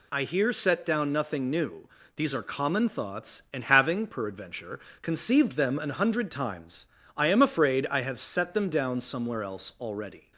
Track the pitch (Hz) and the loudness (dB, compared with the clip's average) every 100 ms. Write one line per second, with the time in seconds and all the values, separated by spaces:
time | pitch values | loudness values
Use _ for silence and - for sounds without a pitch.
0 | _ 139 135 180 220 226 190 170 165 156 | _ -4 -2 0 0 2 2 2 0 0
1 | 143 147 147 143 127 160 131 80 - - | 0 0 0 -2 -2 -2 -2 -6 -20 -20
2 | - - 151 131 - - 147 190 233 - | -18 -4 -2 -2 -4 -2 0 0 0 -2
3 | 104 101 - - _ 135 120 139 135 185 | -8 -8 -6 -8 _ -12 6 6 6 -2
4 | 220 - 107 95 92 - - - - - | -4 -4 -6 -6 -12 -12 -10 -14 -14 -10
5 | - 165 - 269 254 131 131 143 151 131 | -2 2 4 4 4 2 0 0 -4 0
6 | 214 220 196 139 120 90 82 - - _ | 0 0 -2 -4 -4 -6 -12 -18 -18 _
7 | - - 151 208 269 - 143 131 139 143 | -16 -2 2 6 4 6 4 4 0 -2
8 | 123 127 - - 180 208 196 151 131 127 | -2 -2 0 0 0 -2 0 0 0 -2
9 | - 131 117 113 98 95 - - 117 104 | -4 -4 -4 -4 -4 -8 -10 -8 -8 -6
10 | 101 82 _ | -8 -12 _